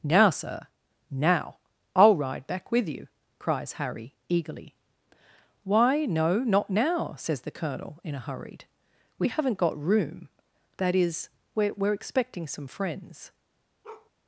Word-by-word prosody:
"Now, 185 +7 +7
sir, - - -7 0.5
now! 155 +6 +1 0.4
I'll 205 +3 +10
ride 135 -4 -4
back 185 - -6
with 235 -6 +2
you!" 145 - -8 0.3
cries - - -2
Harry, 115 +4 -7
eagerly. 170 -2 -3 0.9
"Why 240 +9 +4
no 165 +2 +2
not 205 -5 +2
now," 300 - +1
says 150 -6 -3
the - - -8
Colonel, 150 0 -7
in 150 -4 -6
a - - -6
hurried. - - -10 0.5
"We - - +3
haven't 265 -10 -1
got 170 -4 +1
room 190 +9 0 0.5
that 185 -1 +1
is, 175 -3 +1 0.2
we're 210 -1 0
we're 200 +1 +1
expecting 210 -5 -3
some 145 0 -7
friends." 190 +8 -7
185 Hz, 135 wpm, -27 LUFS, 155-215 Hz, 0.9 s, I'll